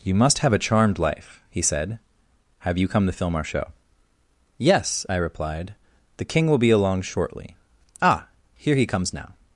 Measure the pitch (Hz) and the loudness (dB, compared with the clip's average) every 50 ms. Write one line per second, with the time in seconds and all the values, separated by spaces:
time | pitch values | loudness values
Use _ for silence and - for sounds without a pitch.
0 | - 98 92 101 120 143 - - - 139 104 95 - - 113 110 110 104 95 82 | -2 0 2 2 4 2 2 2 2 2 2 2 0 2 2 4 4 2 2 0
1 | 82 78 - - - - - - _ _ - 87 82 - 85 73 78 95 113 - | -2 -2 -2 -4 -12 -20 -20 -20 _ _ -6 -4 -2 -2 -2 -2 -4 -6 -8 -12
2 | _ _ _ _ _ _ _ _ _ _ _ _ - 90 87 90 95 95 - 107 | _ _ _ _ _ _ _ _ _ _ _ _ -4 -2 0 0 0 2 2 2
3 | 98 92 - - 92 87 82 80 78 - - - - - - _ _ _ _ _ | 2 2 0 -2 -4 -2 -2 -4 -4 -4 -6 -6 -6 -6 -12 _ _ _ _ _
4 | _ _ _ _ _ _ _ _ _ _ _ _ 117 156 196 139 - - - - | _ _ _ _ _ _ _ _ _ _ _ _ 2 2 2 2 0 -4 -8 -8
5 | - - 95 90 87 78 - - 78 78 78 82 87 95 - _ _ _ _ _ | -6 -4 -2 -2 -2 -4 -4 -8 -8 -6 -6 -8 -8 -10 -14 _ _ _ _ _
6 | _ _ _ - - - - 160 160 160 151 123 120 117 113 104 98 95 95 92 | _ _ _ -10 -10 -2 0 0 2 2 2 4 4 4 4 4 4 2 0 -2
7 | 92 - - 95 85 - - - - - - _ _ _ _ _ _ _ _ - | -4 -6 -4 -4 -4 -4 -6 -14 -16 -16 -20 _ _ _ _ _ _ _ _ 0
8 | 180 180 117 80 - _ _ _ _ _ _ _ - 147 147 135 120 - - 95 | 2 2 2 2 -4 _ _ _ _ _ _ _ -2 0 2 2 2 0 0 -4
9 | 90 - - 73 - - - _ _ _ _ | -4 -4 -6 -10 -14 -16 -20 _ _ _ _